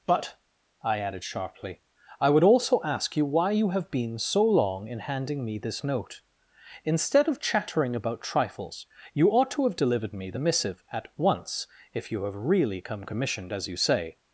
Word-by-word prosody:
But," - - +1 0.4
I 110 - 0
added 100 -3 -5
sharply, - - -8 0.4
"I 140 - +5
would 155 +2 +6
also 245 +5 +6
ask 150 -2 -2
you 150 - +3
why 165 +6 +2
you 215 -1 +2
have 190 -2 -3
been 115 -4 -3
so 200 - +2
long 105 - +2
in 120 0 -8
handing 135 +2 -4
me 110 -1 -5
this 115 +5 -6
note? 135 -6 -4 0.6
Instead 165 - +3
of 305 -5 0
chattering 160 - 0
about 115 0 -4
trifles, - - -3 0.3
you 150 - +6
ought 255 +5 +4
to 285 - 0
have 245 - +1
delivered 120 -8 0
me 95 -2 -8
the 120 - -6
missive 155 - +1
at - - -7
once, - - 0 0.3
if - - -7
you 110 -3 -3
have 100 0 -4
really 115 - +1
come 100 +2 -9
commissioned 105 -4 -4
as 100 -2 -4
you 90 - -8
say." 85 -2 +1
135 Hz, 185 wpm, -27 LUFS, 105-170 Hz, 0.6 s, would